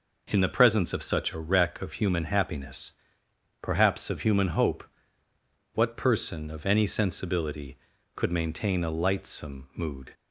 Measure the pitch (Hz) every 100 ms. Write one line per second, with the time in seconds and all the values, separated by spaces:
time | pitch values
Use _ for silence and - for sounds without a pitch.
0 | _ _ - 101 95 - 123 107 82 78
1 | - 87 - 82 80 92 85 - 90 -
2 | 101 87 80 101 90 76 69 - - _
3 | _ _ _ _ _ _ - 90 107 -
4 | - 85 110 101 95 87 107 78 - _
5 | _ _ _ _ _ _ _ - 117 -
6 | 131 110 - 80 78 78 95 104 104 -
7 | 101 - 87 90 78 73 69 - _ _
8 | _ - 85 85 82 80 104 92 82 80
9 | 90 98 - - 73 69 67 - 80 67
10 | 67 - _